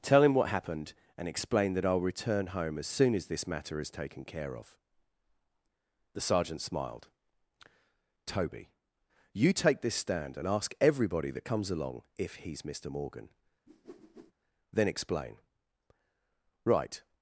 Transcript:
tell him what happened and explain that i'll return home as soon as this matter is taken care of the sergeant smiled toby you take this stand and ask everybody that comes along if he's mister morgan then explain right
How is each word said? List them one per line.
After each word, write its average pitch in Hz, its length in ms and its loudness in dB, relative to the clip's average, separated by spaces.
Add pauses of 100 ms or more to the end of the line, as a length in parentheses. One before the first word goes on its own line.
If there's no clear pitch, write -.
tell 139 220 8
him 143 100 8
what 131 160 4
happened 80 440 -4 (240)
and 87 100 -6
explain 101 460 2
that 92 120 0
i'll 92 260 2
return 101 360 -2
home 82 320 -4
as 71 80 -6
soon 127 260 4
as 92 140 -2
this - 200 -6
matter 78 320 -4
is 73 120 -6
taken 69 340 -8
care 71 320 -6
of - 220 -18 (1400)
the 101 80 -6
sergeant 85 400 2
smiled 64 480 -6 (1160)
toby 76 460 -4 (600)
you 139 200 4
take 160 280 4
this 117 160 -2
stand 76 400 -4
and 71 100 -6
ask 104 340 -2
everybody 90 520 4
that 64 200 -6
comes 104 220 -2
along 67 320 -4 (140)
if 92 180 -6
he's 76 300 -10
mister 73 240 -8
morgan 67 400 -8 (1400)
then 104 160 4
explain 67 500 -4 (1300)
right 92 380 2 (200)